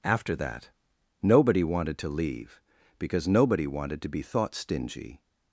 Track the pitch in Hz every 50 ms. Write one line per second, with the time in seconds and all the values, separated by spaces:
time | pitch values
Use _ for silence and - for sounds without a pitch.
0 | - 82 110 110 - - 85 73 73 65 57 60 - - _ _ _ _ _ _
1 | _ _ _ _ - 98 113 143 147 123 92 92 87 78 85 87 82 78 78 -
2 | - 78 73 78 82 76 62 58 - - - _ _ _ _ _ _ _ _ _
3 | 90 76 - 90 80 90 98 110 139 127 107 82 76 69 69 73 71 71 76 76
4 | - 76 71 78 67 - - 117 110 - - - - - 90 71 62 60 - 71
5 | 69 58 62 - _ _ _ _ _ _